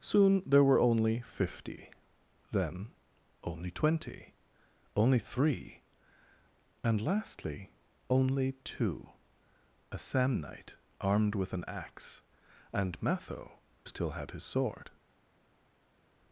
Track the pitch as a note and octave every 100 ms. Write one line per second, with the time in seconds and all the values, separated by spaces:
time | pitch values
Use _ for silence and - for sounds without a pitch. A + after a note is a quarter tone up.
0 | - G#3 G3 G3 C3+ C#3+ C#3 C3+ A#2+ A2+
1 | A2+ A2+ - - F2+ - - - - -
2 | _ _ _ _ _ G#2 E2 F2+ G#2+ _
3 | _ _ _ _ - E2 F2+ - D3+ D#3+
4 | - - - _ _ _ _ _ _ A2+
5 | A#2+ B2+ - - D3+ F#2+ G#1+ - _ _
6 | _ _ _ _ _ _ _ _ A#2 G#2+
7 | A#2+ G#3 - - - D2 G2 _ _ _
8 | _ C3 C3 C3+ C3 C3 - - A2 C#2+
9 | - - _ _ _ _ _ _ _ -
10 | - C3 C3 G#2+ C#2+ - - - _ _
11 | G2 G#2 G#2 G2+ F#2 F#2 - G2 - -
12 | - - _ _ _ - _ G#2 F#2+ F2+
13 | A#2+ F3+ - - - - _ _ - -
14 | E2 D#2 D2 - - C3 C3 - - _
15 | _ _ _ _ _ _ _ _ _ _
16 | _ _ _